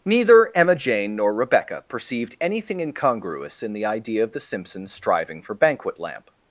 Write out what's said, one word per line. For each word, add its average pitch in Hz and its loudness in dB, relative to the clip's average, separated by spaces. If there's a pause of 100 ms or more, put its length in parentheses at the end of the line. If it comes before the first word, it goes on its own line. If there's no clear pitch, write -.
Neither 226 6
Emma 175 6
Jane 107 0
nor 104 2
Rebecca 107 0
perceived 120 -8
anything 196 -4
incongruous 110 -4
in 107 -6
the 104 -4
idea 110 -2
of 110 -2
the - -8
Simpsons 95 -6
striving 82 -2
for 107 -10
banquet - 0
lamp. 76 -12 (200)